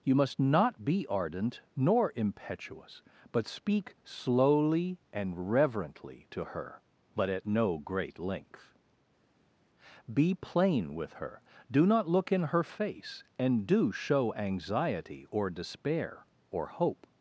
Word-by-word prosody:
You 135 -2 +4
must 140 0 +3
not 155 - +4
be 165 +8 +1
ardent 95 +4 -3
nor 190 - +4
impetuous, 105 -4 -6 0.3
but - - 0
speak 205 -1 -2
slowly 150 +8 +3
and 95 -2 -5
reverently 100 - 0
to - - -6
her, - - -10 0.3
but 95 - +1
at 95 +1 -3
no 105 -5 +2
great 95 +5 -5
length; - - -8 1.4
be 150 +10 +4
plain 175 - +1
with 80 - -7
her; - - -11 0.3
do 145 +6 +6
not 220 -2 +4
look 185 +3 +2
in 185 -3 +3
her 170 +3 +2
face, 395 - -7 0.2
and 125 -5 +2
do 215 - +4
show 135 -6 +1
anxiety 95 -8 -3
or 100 -3 -1
despair 85 - -5 0.3
or - - -3
hope. - - -2
135 Hz, 130 wpm, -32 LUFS, -, 1.4 s, do